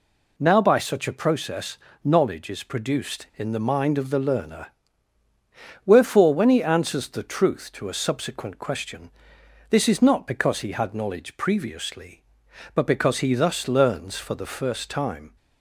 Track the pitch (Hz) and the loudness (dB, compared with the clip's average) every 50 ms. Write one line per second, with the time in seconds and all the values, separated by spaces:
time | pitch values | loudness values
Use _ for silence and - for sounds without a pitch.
0 | _ _ _ _ _ _ _ _ 139 160 190 220 196 202 147 117 - - 143 - | _ _ _ _ _ _ _ _ 2 4 4 6 6 4 2 2 0 -4 -6 -6
1 | - 135 127 - - 160 160 135 - - - 107 - - - _ _ - _ _ | -6 -8 -8 -2 -2 -2 0 0 -4 -8 -10 -10 -10 -12 -14 _ _ -20 _ _
2 | - 143 156 170 147 110 85 80 - - 98 - - _ - 123 110 123 143 139 | 0 4 4 4 4 2 -2 -8 -10 -12 -12 -12 -10 _ -8 -8 -4 -2 -4 -4
3 | - - - - - _ _ - 110 110 113 110 110 120 139 143 135 151 151 139 | -4 -6 -12 -14 -14 _ _ -8 -6 -4 -4 -2 0 0 0 2 2 0 0 0
4 | 135 131 143 139 135 143 135 110 80 78 80 69 71 - _ _ _ _ _ _ | -2 -2 -2 -2 0 0 -2 -2 -4 -8 -14 -14 -16 -18 _ _ _ _ _ _
5 | _ _ _ _ _ _ _ _ _ _ _ - - - - - _ 185 202 254 | _ _ _ _ _ _ _ _ _ _ _ -20 -20 -20 -20 -10 _ 6 8 8
6 | 240 - - 208 180 160 139 156 208 254 262 240 156 156 160 170 147 - - 143 | 6 6 6 6 6 6 4 4 4 4 4 4 2 2 0 0 0 -2 -4 -6
7 | - - - 117 - - - - 196 156 - - - - - - 110 95 92 - | -6 -6 -10 -10 -10 -8 -2 0 0 0 0 -4 -14 -20 -14 -12 -10 -8 -8 -4
8 | - - 147 - - - - - - 104 - _ - - 139 - - - - 85 | -4 -4 -4 -4 -8 -12 -12 -10 -12 -12 -12 _ -8 -8 -6 -6 -8 -12 -14 -18
9 | 82 - _ _ _ - - _ - _ _ _ _ _ - 220 - - 202 - | -18 -20 _ _ _ -20 -20 _ -20 _ _ _ _ _ 2 4 4 4 4 6
10 | 247 269 254 - - - 127 - - 143 113 - - 104 92 - 113 98 - 110 | 6 4 4 2 -2 -8 -6 0 0 0 0 0 -6 -8 -4 -4 -4 -4 -4 -6
11 | 107 104 92 90 - - _ - - 175 208 208 147 110 80 78 - - - 95 | -6 -6 -6 -8 -12 -16 _ -6 -4 -2 -2 -2 -4 -8 -10 -10 -12 -12 -12 -14
12 | 87 87 - _ _ _ _ _ _ _ _ - - - _ - 143 - 135 - | -18 -20 -20 _ _ _ _ _ _ _ _ -20 -20 -4 _ -2 0 0 0 2
13 | - 139 120 - - 131 127 120 151 175 - - - - 123 135 135 127 101 78 | 2 0 0 0 0 0 2 2 2 0 0 -4 -4 0 4 4 4 4 2 -4
14 | 82 98 - - - - 107 - 95 - - - 135 131 113 - - - - 143 | -10 -12 -12 -12 -8 -8 -8 -8 -8 -12 -8 -6 -4 -4 -4 -6 -10 -8 -6 -4
15 | 143 120 85 73 76 76 _ _ _ _ _ _ | -4 -4 -6 -10 -14 -20 _ _ _ _ _ _